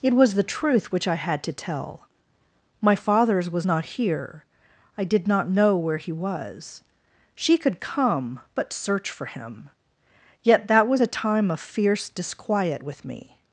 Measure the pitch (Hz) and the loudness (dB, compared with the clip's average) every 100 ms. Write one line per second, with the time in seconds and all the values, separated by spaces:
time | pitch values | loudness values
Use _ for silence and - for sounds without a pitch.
0 | 254 247 254 196 196 - 311 247 - 180 | 4 6 6 4 -2 -2 2 2 0 -4
1 | 190 165 156 147 - 139 - 147 - - | -2 -2 -2 -4 -4 -8 -8 -6 -8 -12
2 | _ _ _ _ _ _ _ _ 208 202 | _ _ _ _ _ _ _ _ 2 2
3 | - 214 233 190 180 175 180 160 - - | 2 4 4 2 0 -2 0 -2 -2 -2
4 | 220 151 139 151 _ _ _ _ _ - | -2 -2 -6 -16 _ _ _ _ _ -6
5 | 180 214 180 202 147 190 208 190 160 156 | 0 2 2 0 2 4 4 4 0 -4
6 | - 160 190 170 104 95 - - _ _ | -4 -6 -6 -6 -8 -12 -18 -20 _ _
7 | _ _ _ - - 330 269 175 - - | _ _ _ -6 2 2 2 -2 -8 0
8 | 254 151 123 127 - - - - - 196 | 0 0 -4 -10 -8 -8 -6 -8 -4 -4
9 | 196 - 135 135 117 107 143 _ _ _ | -4 -10 -12 -10 -14 -16 -18 _ _ _
10 | _ _ _ _ 233 226 208 220 220 262 | _ _ _ _ 4 4 6 4 6 4
11 | 240 - 214 214 202 160 - - 202 208 | 2 0 0 2 2 -2 -6 0 0 0
12 | - - 170 - - 208 180 139 139 139 | -4 -8 -10 -10 -4 -2 0 -4 -8 -12
13 | 135 117 - _ _ | -12 -14 -16 _ _